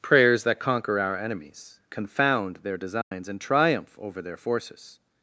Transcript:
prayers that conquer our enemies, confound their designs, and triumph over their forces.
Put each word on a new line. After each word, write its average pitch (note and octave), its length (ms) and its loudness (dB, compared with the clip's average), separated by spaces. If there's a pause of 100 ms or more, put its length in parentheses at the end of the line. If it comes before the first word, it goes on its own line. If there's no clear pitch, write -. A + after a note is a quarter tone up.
prayers B2 420 6
that A#2 160 0
conquer A#2 400 0
our F#2+ 160 0
enemies, G2 640 -10 (120)
confound A2 720 -2
their G2 140 -4
designs, F#2 520 -8
and G2+ 100 -8
triumph C#3 600 0
over F#2+ 220 -10
their E2+ 160 -10
forces. - 640 -8 (240)